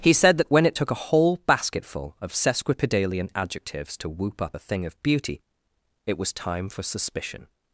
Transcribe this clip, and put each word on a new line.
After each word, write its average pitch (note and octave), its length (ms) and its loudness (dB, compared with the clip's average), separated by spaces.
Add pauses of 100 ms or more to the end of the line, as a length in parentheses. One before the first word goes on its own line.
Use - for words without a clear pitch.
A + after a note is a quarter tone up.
He E3 120 6
said F#3 260 6
that D#3+ 100 0
when D#3 160 6
it E3 100 2
took - 180 -4
a - 160 -6
whole E3+ 380 4
basketful - 760 -2
of F#2 100 -8
sesquipedalian G2 1040 0
adjectives D#2+ 640 -6
to - 120 -8
whoop F#2+ 320 -6
up D#2+ 160 -6
a D2 40 -10
thing F#2 260 -4
of - 160 -10
beauty, C#3+ 400 -2 (640)
it F#2 140 -2
was F#2 120 -4
time F2+ 380 -6
for G2 160 -10
suspicion. - 640 -8 (260)